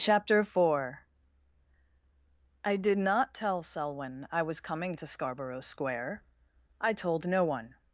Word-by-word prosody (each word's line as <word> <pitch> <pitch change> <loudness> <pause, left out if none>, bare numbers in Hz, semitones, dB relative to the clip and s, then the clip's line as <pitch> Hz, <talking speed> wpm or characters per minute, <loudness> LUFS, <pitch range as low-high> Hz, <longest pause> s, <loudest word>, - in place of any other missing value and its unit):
CHAPTER 210 0 +6
four 155 -10 +1 1.6
I 200 -1 +2
did 200 0 +3
not 200 +7 +2
tell 195 -4 -1
Selwyn 140 -4 -5
I 170 +1 +2
was 165 -1 -1
coming 175 +2 -4
to 160 0 -7
Scarborough 130 -2 -3
Square. 130 - -2 0.6
I 225 +1 +2
told 175 -3 -1
no 185 0 +4
one. 130 -6 -3
165 Hz, 130 wpm, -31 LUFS, 140-195 Hz, 1.6 s, CHAPTER